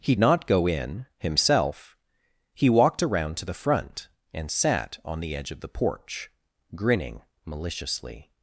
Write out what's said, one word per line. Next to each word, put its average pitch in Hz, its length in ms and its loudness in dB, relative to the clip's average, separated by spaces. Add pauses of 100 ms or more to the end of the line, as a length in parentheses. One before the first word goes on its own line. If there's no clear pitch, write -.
He 135 180 2
not 139 280 4
go 90 200 4
in, 80 400 -4 (100)
himself; 80 800 0 (560)
he 139 160 2
walked 117 320 6
around 82 380 0
to - 60 -10
the 90 100 -6
front - 540 -2 (240)
and 80 180 -8
sat - 520 -2
on 80 180 -6
the 78 140 -6
edge 73 160 -8
of 73 100 -12
the - 80 -12
porch, - 640 -6 (440)
grinning 87 480 -2 (220)
maliciously. 76 840 -10 (120)